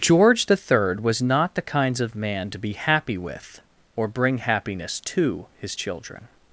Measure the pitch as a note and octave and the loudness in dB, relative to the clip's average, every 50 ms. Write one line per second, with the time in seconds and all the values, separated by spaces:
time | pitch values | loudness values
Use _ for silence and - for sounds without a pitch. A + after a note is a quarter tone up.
0 | - - E3+ E3+ G3+ A3+ B3 A3+ - - G3+ - - - C3+ A2 G2+ F#2+ F#2 G#2 | 6 6 6 8 8 6 6 4 4 2 2 2 4 2 4 4 4 2 0 0
1 | A2 A2+ A2+ A2+ B2 B2+ C3 C#3+ E3 F#3 _ F#3+ - - - D3 C3+ C3 B2 A#2+ | 0 0 0 2 2 2 2 2 0 0 _ -8 -8 -2 0 0 0 0 0 -2
2 | B2 A2+ - G#2 G#2+ G#2 G2+ G2 F#2 G2+ F#2+ F#2+ G2+ G#2 G2 - - D#3 D#3 D#3 | -4 -4 -4 -6 -4 -2 -2 -4 -4 -6 -8 -6 -6 -6 -6 -4 0 0 0 0
3 | - - A2 F2+ F2+ D#2+ B1 G#1+ - - - - _ _ _ _ _ _ _ - | 0 -4 -6 -6 -6 -8 -10 -12 -14 -18 -20 -20 _ _ _ _ _ _ _ -4
4 | A2 G#2+ A2 B2+ B2+ C3 C3 A#2+ - A#2+ A2 G2+ - G#2+ G2 F2+ E2 F2+ - - | -4 -4 0 0 0 2 0 0 0 0 -2 0 -2 -6 -8 -6 -8 -8 -8 -8
5 | - - - F#3+ E3+ B2+ E2+ E2 - - _ _ - G2 - - - G#2 F2+ D#2 | -10 -4 -2 0 0 0 0 -4 -10 -16 _ _ -10 -10 -8 -6 -6 -6 -8 -8
6 | - - - - A2 - _ _ _ _ | -10 -14 -16 -16 -18 -20 _ _ _ _